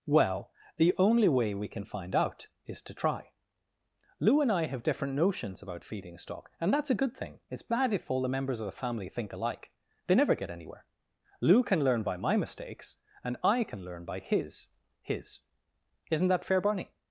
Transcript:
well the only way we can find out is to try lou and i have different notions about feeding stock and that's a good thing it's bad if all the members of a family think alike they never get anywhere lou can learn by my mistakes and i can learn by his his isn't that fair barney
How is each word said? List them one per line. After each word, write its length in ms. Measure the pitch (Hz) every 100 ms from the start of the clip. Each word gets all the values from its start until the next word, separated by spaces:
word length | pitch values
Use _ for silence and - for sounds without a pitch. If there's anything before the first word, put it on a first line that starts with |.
well 460 | - 147 104 95 - _ - -
the 160 | 170 -
only 320 | 196 233 202
way 240 | 127 110
we 140 | 101 104
can 180 | -
find 300 | 101 101 90
out 320 | 139 135 - - _
is 160 | - -
to 100 | -
try 400 | - 156 123 - _ _ _ _ _ _ _ _ _
lou 220 | 170 294
and 100 | 269
i 140 | 185
have 180 | 160 127
different 320 | - 139 139
notions 460 | 139 185 190 104 95
about 220 | 92 87
feeding 340 | - 104 87 85
stock 340 | - 87 - _
and 140 | 175
that's 160 | 294 -
a 60 |
good 200 | 220 269
thing 240 | - 80 73 _
it's 140 | 127
bad 280 | - 233 262
if 160 | 202 -
all 120 | 131
the 80 | 127
members 320 | 135 135 113
of 60 | 104
a 40 |
family 380 | - 123 117 92
think 240 | - 104
alike 380 | 92 117 - - _ _ _ -
they 80 |
never 200 | 196 262
get 160 | 143 87
anywhere 340 | 87 80 - _ _ _ _ _ _
lou 240 | 127 220
can 200 | 233 170
learn 200 | 135 120
by 140 | 98 90
my 200 | 117 214
mistakes 600 | 120 - 82 - - - _ -
and 140 | 127 120
i 200 | 190 247
can 220 | - 101
learn 200 | 90 87
by 140 | 87 92
his 480 | - 104 76 - - _ _ _
his 400 | - 110 - - _ _ _ _ _ _ _
isn't 160 | 156 180
that 180 | 180
fair 160 | - 190
barney 300 | 196 202 - _ _